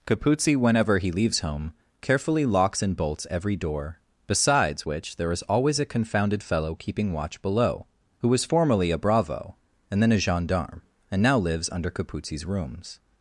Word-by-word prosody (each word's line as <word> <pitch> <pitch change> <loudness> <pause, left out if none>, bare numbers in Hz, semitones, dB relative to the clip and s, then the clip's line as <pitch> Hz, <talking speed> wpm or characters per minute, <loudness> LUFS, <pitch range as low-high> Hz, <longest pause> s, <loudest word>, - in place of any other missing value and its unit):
Capuzzi, 150 0 +3
whenever 115 -5 +4
he 95 -1 -2
leaves 105 +6 +1
home, 75 0 -6 0.3
carefully 145 +3 +1
locks 95 -4 +2
and 95 -4 -1
bolts 75 -3 -4
every 100 +3 -2
door; 80 -2 -6 0.3
besides - - +3
which - - -7
there 85 0 -2
is 85 - -3
always 145 +4 +2
a 145 - 0
confounded 105 -3 -1
fellow 80 -4 -2
keeping 105 +2 -4
watch 75 0 -7
below, 110 +5 0 0.3
who 120 - +1
was 125 0 +3
formerly 130 - +3
a 80 - 0
bravo, 110 +2 0 0.4
and 100 +2 +2
then 115 0 +5
a 105 - +4
gendarme, 85 -2 -2 0.3
and 95 +1 0
now 135 +2 +5
lives 85 -3 -1
under 90 -3 -5
Capuzzi's 80 +1 -8
rooms. 90 -8 -7
100 Hz, 170 wpm, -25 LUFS, 85-115 Hz, 0.4 s, then